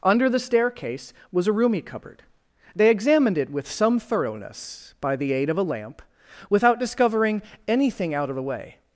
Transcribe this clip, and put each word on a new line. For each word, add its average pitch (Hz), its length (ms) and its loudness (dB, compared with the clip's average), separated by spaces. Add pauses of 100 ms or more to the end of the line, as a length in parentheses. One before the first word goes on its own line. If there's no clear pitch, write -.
Under 233 260 4
the 247 100 2
staircase 233 720 -2 (180)
was 180 160 0
a 214 40 4
roomy 214 300 2
cupboard. - 420 -16 (520)
They 208 140 6
examined 240 480 4
it 135 120 -2
with 143 200 -8
some 226 300 0
thoroughness, 110 1000 -6
by 139 160 -2
the 135 180 -2
aid 139 160 0
of 160 80 -2
a 196 60 0
lamp, 117 380 -8 (480)
without 226 300 4
discovering 220 640 0 (260)
anything 220 460 0
out 143 160 -2
of 135 60 -6
the 135 60 -4
way. 131 360 -8 (180)